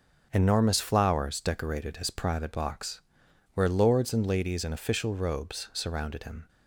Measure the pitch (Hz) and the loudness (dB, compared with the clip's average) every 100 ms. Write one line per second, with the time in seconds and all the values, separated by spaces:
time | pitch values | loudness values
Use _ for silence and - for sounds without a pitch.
0 | _ _ _ 101 95 107 110 101 - 107 | _ _ _ 4 6 6 4 2 2 4
1 | 98 80 71 - - 80 80 76 73 76 | 4 2 -2 -2 -2 -2 -4 -4 -6 -8
2 | 90 - 92 80 78 - 73 73 - - | -8 -4 -4 -2 -4 -4 -6 -6 -12 -12
3 | _ _ _ _ _ - 92 92 110 123 | _ _ _ _ _ 0 2 4 4 4
4 | 120 117 98 95 90 90 82 78 - 110 | 2 0 2 0 0 -2 -4 -4 -2 -2
5 | 113 95 92 71 85 - - - 85 80 | -2 -2 -2 -4 -6 -12 -10 -6 -4 -4
6 | 76 76 71 76 80 _ | -6 -8 -12 -14 -16 _